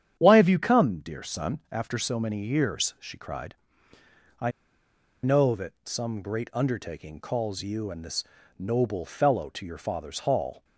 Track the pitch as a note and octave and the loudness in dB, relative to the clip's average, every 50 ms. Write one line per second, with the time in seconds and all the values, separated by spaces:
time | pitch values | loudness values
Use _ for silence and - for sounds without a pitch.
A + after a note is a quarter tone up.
0 | _ _ _ _ D#3+ F#3 A3 A3 G3 F3 F#3+ E3 - - B3 B3 F#3 A#2 F#2 D#2 | _ _ _ _ 8 10 10 10 10 8 4 2 4 4 6 6 6 4 0 -4
1 | C#2+ E2 D2+ B1+ - - - - D2+ F2 C#3+ D#3 _ _ - A2+ A2+ _ - A#2 | -6 -10 -10 -10 -10 -10 -8 -4 -4 -4 -4 -4 _ _ -6 -6 -6 _ -6 -6
2 | - - B2 A#2 A2+ A2 G#2+ G#2 G2+ A2 C3+ D#3 C#3+ G#2+ - - - - - _ | -4 -4 -4 -2 -2 -4 -4 -6 -4 -2 0 0 0 0 0 -2 -4 -4 -4 _
3 | - - - - - - D2+ B1+ C2 D2+ - _ _ _ _ _ _ _ - - | -18 -18 -16 -14 -10 -10 -8 -8 -8 -12 -16 _ _ _ _ _ _ _ -20 -20
4 | _ _ _ _ _ _ _ _ B2 A#2+ - _ _ _ _ _ _ _ _ _ | _ _ _ _ _ _ _ _ -4 -4 -4 _ _ _ _ _ _ _ _ _
5 | _ _ _ _ - B2+ C#3 D3 C#3+ B2+ A#2 F#2 F#2+ E2 _ _ _ - - - | _ _ _ _ 0 2 4 4 4 4 2 -2 -6 -12 _ _ _ -10 -8 -6
6 | A#2+ A#2 A2+ G#2 F2 G2 G#2+ A2+ A#2 - - A#2+ C#3 C3 B2 G2+ - E2+ E2 - | -6 -6 -6 -6 -6 -6 -6 -6 -6 -6 -4 -2 -2 -2 -2 -4 -6 -10 -12 -10
7 | - D#2 D2+ D#2 - - B2+ A#2+ A2+ G#2+ G2 F#2 G2 G2+ G#2 A2 G#2+ G2+ F2 E2 | -12 -14 -14 -14 -8 -6 -4 -4 -4 -6 -6 -8 -8 -6 -6 -6 -6 -8 -8 -10
8 | D#2+ E2 - - - _ _ _ _ _ _ - F#2 G2+ A#2 B2 B2 G#2 G#2 F2+ | -12 -8 -10 -10 -10 _ _ _ _ _ _ -10 -4 -2 0 0 0 0 0 -6
9 | D#2+ - - - D3 C#3+ B2+ F#2+ D#2 C#2 _ - G2 E2+ E2 D#2+ - G#2+ F#2 E2 | -6 -8 -2 2 2 2 2 2 -4 -8 _ -12 -12 -12 -12 -8 -8 -6 -6 -6
10 | D2+ D2 - - - C#3+ C3+ G#2 C2+ B1+ - - _ _ _ | -8 -10 -12 -6 -2 -2 0 0 -2 -6 -10 -16 _ _ _